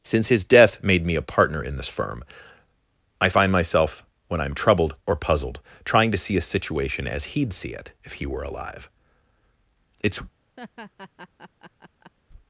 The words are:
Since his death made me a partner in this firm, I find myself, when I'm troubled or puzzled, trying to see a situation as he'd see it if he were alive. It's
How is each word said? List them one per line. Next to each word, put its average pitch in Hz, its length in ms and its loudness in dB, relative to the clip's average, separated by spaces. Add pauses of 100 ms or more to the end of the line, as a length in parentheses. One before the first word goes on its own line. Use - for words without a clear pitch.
Since 113 260 0
his 107 140 4
death 120 400 8
made 92 220 2
me 85 100 0
a 76 60 -2
partner 78 420 0
in 67 140 -8
this 64 120 -8
firm, 55 340 -8 (960)
I 98 100 2
find 95 240 4
myself, 85 540 2 (240)
when 82 120 -4
I'm 71 120 -4
troubled 85 420 2 (120)
or 82 100 0
puzzled, 69 420 -2 (240)
trying 113 280 2
to 107 60 -2
see - 200 -2
a 82 40 2
situation 69 680 -4
as 62 180 -6
he'd 131 280 -4
see - 180 -4
it - 220 -16 (120)
if - 80 -18
he - 140 -10
were 67 160 -8
alive. - 460 -12 (1120)
It's 101 180 -2 (2250)